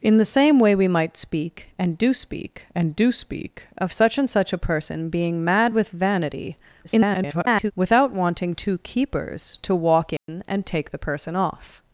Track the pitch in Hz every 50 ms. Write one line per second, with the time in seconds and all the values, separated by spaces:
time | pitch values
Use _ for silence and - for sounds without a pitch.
0 | - 214 214 220 220 214 - 269 277 302 294 262 226 208 202 190 190 185 180 165
1 | 160 165 - - - - - 160 151 165 _ - - - _ - 185 175 160 -
2 | 226 254 262 - - _ - - - - _ - - _ - 175 170 160 151 -
3 | 220 247 240 - - _ - - - - _ - - _ _ - 185 175 - -
4 | 220 226 - 285 277 247 - 208 190 - 196 170 - - 165 156 - - 160 160
5 | 160 165 165 170 170 170 170 165 165 170 185 208 226 240 220 226 202 - - 170
6 | 185 196 202 180 160 147 - - 160 - - _ _ - _ _ _ - - 226
7 | 214 208 196 180 185 143 147 170 165 254 233 202 - 208 _ 185 185 - 226 240
8 | 277 262 220 190 180 175 170 - 185 175 170 - - 208 190 175 _ - - 240
9 | 269 - - 151 - - - - - - - - - - 190 175 165 170 160 165
10 | 165 - 165 147 _ - 160 180 - - 190 202 190 - - 160 143 - - 143
11 | - 160 143 151 - - 170 190 185 160 - - - - - _ _ _